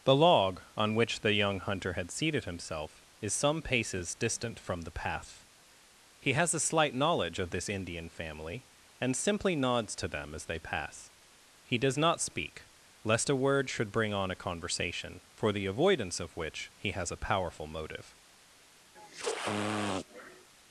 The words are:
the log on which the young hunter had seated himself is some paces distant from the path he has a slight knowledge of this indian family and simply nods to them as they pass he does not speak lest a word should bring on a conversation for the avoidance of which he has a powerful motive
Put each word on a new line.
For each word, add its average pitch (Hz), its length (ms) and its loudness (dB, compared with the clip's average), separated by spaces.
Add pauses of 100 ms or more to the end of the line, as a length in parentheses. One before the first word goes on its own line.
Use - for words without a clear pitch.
the 135 120 8
log 131 460 6 (140)
on 107 200 2
which 113 260 2
the 107 120 4
young 101 260 4
hunter 95 340 -2
had 82 160 -4
seated 156 360 -2
himself 151 580 -8 (180)
is 208 140 -2
some 151 260 2
paces 117 540 -2
distant 113 440 -4
from 87 220 -4
the 85 100 -10
path - 540 -8 (760)
he 139 140 0
has 165 220 2
a 156 40 0
slight 151 360 2
knowledge 127 420 2
of 90 140 -2
this 92 180 -4
indian 90 400 -4
family 80 580 -10 (320)
and 127 160 0
simply 202 420 0
nods 123 400 2
to 98 120 -4
them 73 260 -6
as 78 120 -10
they 82 120 -4
pass - 540 -6 (500)
he - 140 -2
does 131 220 2
not 160 240 2
speak - 420 -8 (400)
lest 110 240 4
a 143 80 4
word 135 320 4
should 110 240 -2
bring 107 220 2
on 98 160 0
a 90 60 -4
conversation 87 840 -4 (140)
for 107 180 2
the 98 140 -2
avoidance 117 520 2
of 85 180 -8
which - 400 -6
he 101 160 -2
has 90 200 -4
a 82 60 -8
powerful 90 480 -2
motive 78 500 -10 (2500)